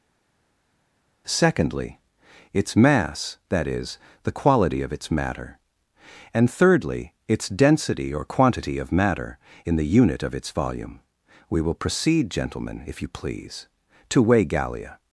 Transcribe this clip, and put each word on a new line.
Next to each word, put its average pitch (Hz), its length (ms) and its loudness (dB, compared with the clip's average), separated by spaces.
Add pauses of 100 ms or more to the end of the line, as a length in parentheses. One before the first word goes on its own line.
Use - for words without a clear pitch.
(1300)
Secondly, 69 720 -2 (540)
its - 220 0
mass, 107 640 4 (120)
that 82 180 0
is, 64 300 -6 (260)
the - 80 -4
quality 85 500 2
of 67 100 -6
its - 200 -8
matter. 64 460 -6 (760)
And 120 180 4
thirdly, 117 640 2 (120)
its - 220 -2
density 92 640 2
or 73 120 -6
quantity 82 540 0
of 67 140 -6
matter 78 460 0 (260)
in 85 120 0
the 78 100 0
unit 85 360 4
of 65 120 -6
its 65 160 -10
volume. 62 500 -6 (480)
We 80 140 0
will 80 140 -2
proceed, 156 540 -2
gentlemen, 57 560 -8
if - 140 -12
you - 80 -6
please, - 600 -12 (420)
to 135 120 4
weigh 113 220 6
Gallia." 64 540 -6 (180)